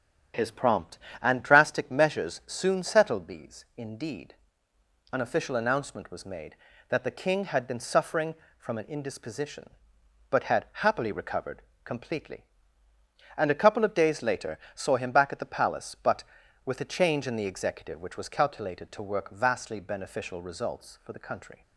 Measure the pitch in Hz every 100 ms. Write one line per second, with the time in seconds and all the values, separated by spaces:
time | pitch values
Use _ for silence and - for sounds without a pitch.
0 | _ _ _ - 107 - 123 104 82 -
1 | - - 123 127 - 143 151 - - 131
2 | 151 113 82 - - - 185 190 180 220
3 | 208 107 85 85 - - - - 110 110
4 | 156 101 - - _ _ _ _ _ _
5 | _ 131 117 165 - 123 117 139 - 107
6 | - 90 98 87 76 - - - _ 123
7 | 123 - 185 190 196 147 120 120 - 165
8 | - 165 156 160 - _ - 113 - 147
9 | 135 - - 110 147 - - - _ _
10 | _ _ _ 127 - 110 - - 156 -
11 | 113 92 - 90 73 71 - _ - 120
12 | - 156 - - _ _ _ _ _ _
13 | _ _ - - 151 180 214 233 220 -
14 | 160 147 117 92 80 78 - - - 127
15 | 127 131 139 143 - - 110 71 - -
16 | 120 107 - - _ _ - 123 127 -
17 | 180 147 131 113 98 92 92 - - 78
18 | 90 - 95 - 143 - 101 90 - -
19 | 101 101 - 98 123 123 - 107 87 101
20 | 92 110 - 87 90 85 113 67 - -
21 | - 107 - 107 - - _